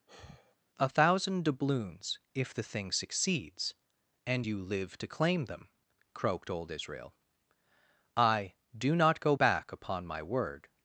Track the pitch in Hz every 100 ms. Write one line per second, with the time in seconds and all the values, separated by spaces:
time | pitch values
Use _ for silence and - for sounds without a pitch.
0 | _ - - - _ _ _ - 135 -
1 | 160 190 190 185 160 131 139 135 101 78
2 | - - _ 135 131 - - 110 98 -
3 | - - - 165 82 - - - _ _
4 | _ _ - 127 113 104 92 101 92 -
5 | 110 - 160 180 123 87 - _ _ _
6 | _ - 113 90 - 87 82 78 - 69
7 | 62 _ _ _ _ _ _ _ _ _
8 | _ - 117 110 98 _ _ 113 131 170
9 | 160 156 151 143 127 87 - - - 92
10 | 87 78 80 127 90 71 - _